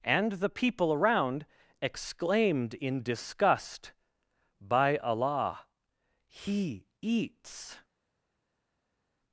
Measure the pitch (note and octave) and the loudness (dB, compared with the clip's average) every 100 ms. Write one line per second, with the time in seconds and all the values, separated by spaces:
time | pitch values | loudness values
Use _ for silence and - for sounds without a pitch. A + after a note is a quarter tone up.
0 | A#2+ D3 G#3+ G3 G3 - B3 - E3+ D3 | 2 2 2 0 -4 0 -2 2 2 4
1 | G#3 A3 C3 C#3 D3 _ _ _ C3+ - | 4 4 0 -2 -8 _ _ _ -6 -6
2 | - - E3+ G#3+ G#3+ C#3+ A#2 A#2 C3+ C3 | -12 -6 0 2 2 2 -2 -4 -4 -4
3 | A#2+ A#2 - - G3 C3 - - - _ | -4 -6 -8 2 4 4 0 -16 -18 _
4 | _ _ _ _ _ _ G2 B2 C#3 D3 | _ _ _ _ _ _ 0 4 4 2
5 | A#2+ A2+ C3+ C#3+ G2+ - - _ _ _ | 0 0 0 0 -2 -4 -18 _ _ _
6 | _ _ _ - - G3+ F3+ G2 _ _ | _ _ _ -12 -4 -2 -2 -6 _ _
7 | G#3+ A#3 D3+ _ - - - - _ _ | -2 0 -2 _ -18 -16 -16 -18 _ _
8 | _ _ _ _ _ _ _ _ _ _ | _ _ _ _ _ _ _ _ _ _
9 | _ _ _ | _ _ _